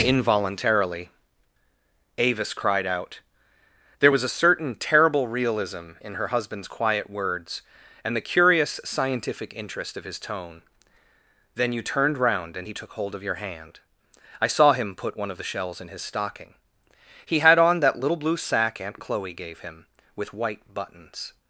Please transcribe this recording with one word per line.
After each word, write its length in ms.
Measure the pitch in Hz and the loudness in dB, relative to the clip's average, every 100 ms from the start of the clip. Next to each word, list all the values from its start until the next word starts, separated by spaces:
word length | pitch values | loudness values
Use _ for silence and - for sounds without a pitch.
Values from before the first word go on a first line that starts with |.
Involuntarily 1080 | 123 131 117 107 98 95 117 107 92 87 90 _ _ _ _ _ _ _ _ _ _ - | 0 0 2 2 2 -2 0 2 0 -4 -12 _ _ _ _ _ _ _ _ _ _ -2
Avis 380 | 123 110 104 | 0 0 -6
cried 320 | - 110 98 92 | -2 0 0 0
out: 320 | 90 - - _ _ _ _ _ _ _ _ | -4 -4 -16 _ _ _ _ _ _ _ _
there 120 | 143 | 2
was 140 | 139 | 4
a 60 | 123 | 0
certain 460 | - 170 175 151 110 | 2 4 4 -2 -6
terrible 520 | - 156 160 147 120 | 4 6 6 4 -2
realism 640 | 120 120 107 92 90 85 80 | -2 0 0 -2 -6 -12 -14
in 140 | 104 | -10
her 140 | 95 101 | -6 -2
husband's 420 | 120 107 104 92 | -2 -2 -10 -10
quiet 400 | - 113 104 98 | -2 0 0 -2
words 520 | 101 95 90 87 - _ - - - | -4 -4 -4 -8 -14 _ -20 -20 -8
and 140 | 113 117 | -4 -4
the 140 | - | 0
curious, 500 | 175 180 170 147 - - | 4 6 6 2 -4 -6
scientific 680 | - 135 123 127 117 110 | -2 0 -2 -4 -6 -8
interest 440 | 110 107 - 87 98 | -8 -10 -8 -8 -8
of 80 | 90 | -10
his 120 | 85 | -10
tone." 440 | - 101 87 82 _ _ _ _ _ _ _ _ _ - | -8 -8 -8 -14 _ _ _ _ _ _ _ _ _ -2
Then 180 | 123 | 0
you 80 | 120 | 0
turned 360 | 113 139 143 139 | -2 0 2 4
round, 380 | 123 98 82 87 | 2 2 -4 -10
and 100 | |
he 120 | 107 | -10
took 160 | 101 110 | -10 -10
hold 240 | - 101 | -6 -6
of 80 | 95 | -4
your 180 | 98 90 | -6 -6
hand. 380 | 101 82 80 - _ _ _ _ - - | -6 -10 -16 -20 _ _ _ _ -20 -2
I 80 | 120 | 0
saw 260 | - 147 | 6 6
him 220 | 127 107 | 6 -2
put 220 | 92 117 110 | -4 -6 -4
one 140 | 101 | -6
of 80 | 90 | -6
the 120 | - | -6
shells 300 | 107 92 87 | -4 -6 -6
in 80 | 87 | -12
his 140 | 92 | -10
stocking. 540 | - 107 101 - - _ _ _ _ _ - - | -6 -4 -4 -6 -20 _ _ _ _ _ -20 -20
He 160 | - 160 | -2 6
had 180 | 160 165 | 8 8
on 220 | 170 175 | 6 6
that 180 | 139 - | 2 2
little 200 | 135 165 | 0 0
blue 180 | 151 165 | 0 -2
sack 460 | - 117 113 - | 0 0 0 -2
aunt 180 | 98 104 | -10 -10
Chloe 320 | - 113 95 | -4 -4 -4
gave 280 | 82 87 80 | -8 -12 -10
him, 260 | 87 80 - _ _ | -14 -14 -20 _ _
with 200 | - 101 | -8 -8
white 400 | 104 113 107 _ | -4 -4 -4 _
buttons. 580 | 98 98 87 82 - - _ | -8 -8 -12 -18 -14 -14 _